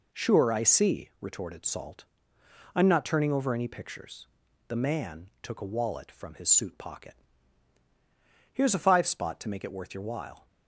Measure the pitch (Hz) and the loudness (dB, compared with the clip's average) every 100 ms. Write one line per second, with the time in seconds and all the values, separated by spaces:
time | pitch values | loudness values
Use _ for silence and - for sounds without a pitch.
0 | _ - - 190 120 110 110 - 104 73 | _ -4 4 6 6 4 4 4 4 2
1 | 69 _ - - 87 71 - - 69 - | -6 _ -10 -8 -10 -8 -8 -8 -10 -14
2 | _ _ _ _ _ - - - 190 165 | _ _ _ _ _ -20 -6 4 4 4
3 | - 156 147 139 135 120 120 - - - | 2 0 2 0 0 -2 -4 -8 -14 -14
4 | - - - _ _ _ _ 113 135 160 | -16 -20 -20 _ _ _ _ -2 0 -2
5 | 98 78 95 _ - - 98 113 117 71 | -4 -10 -16 _ -12 -10 -6 -4 -2 -4
6 | - _ 82 78 90 - 98 _ 82 76 | -12 _ -14 -6 4 4 4 _ -14 -12
7 | - _ _ _ _ _ _ _ _ _ | -18 _ _ _ _ _ _ _ _ _
8 | _ _ _ _ _ - 269 190 190 180 | _ _ _ _ _ 0 2 4 4 4
9 | - - 85 80 110 98 101 95 90 95 | 2 -4 -6 -6 -8 -6 -8 -10 -10 -10
10 | 104 117 65 64 _ _ | -8 -8 -10 -16 _ _